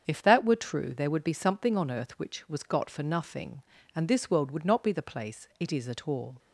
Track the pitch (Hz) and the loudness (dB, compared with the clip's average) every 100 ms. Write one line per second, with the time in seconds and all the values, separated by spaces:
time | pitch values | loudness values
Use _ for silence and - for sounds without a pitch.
0 | - 151 196 247 226 226 - 147 135 127 | -4 2 6 8 6 2 2 -4 -4 -2
1 | 147 156 160 151 185 202 240 208 147 120 | 0 0 -2 2 2 2 2 2 0 -2
2 | 123 - - - - 151 - 156 - - | -6 -8 -8 -10 -6 -8 -2 -2 -2 -6
3 | 147 170 - 131 135 131 _ - _ 160 | -2 -2 -4 -10 -10 -14 _ -20 _ -4
4 | 165 254 - 170 139 156 170 226 214 170 | 0 0 2 2 2 -2 0 2 2 -2
5 | - 123 107 - - _ 170 147 123 120 | -6 -8 -8 -10 -18 _ -4 -2 -4 -6
6 | - 135 117 127 _ | -4 -4 -6 -14 _